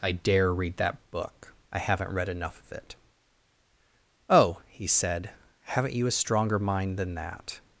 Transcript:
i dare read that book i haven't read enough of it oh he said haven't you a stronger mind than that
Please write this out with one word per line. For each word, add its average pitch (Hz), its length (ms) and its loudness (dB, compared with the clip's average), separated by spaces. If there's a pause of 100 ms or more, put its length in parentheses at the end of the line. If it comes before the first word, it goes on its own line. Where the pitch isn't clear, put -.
i 95 100 -2
dare 95 420 2
read 87 240 -4
that - 200 -2 (140)
book - 440 -10 (160)
i 98 80 -6
haven't 95 320 -2
read 92 160 -4
enough 87 320 -8
of - 120 -20
it - 240 -16 (1300)
oh 113 380 6
he - 200 -10
said 87 440 0 (300)
haven't 131 320 -2
you 120 140 0
a 123 40 0
stronger 107 480 0
mind 95 380 -2
than 92 180 -4
that - 460 -10 (180)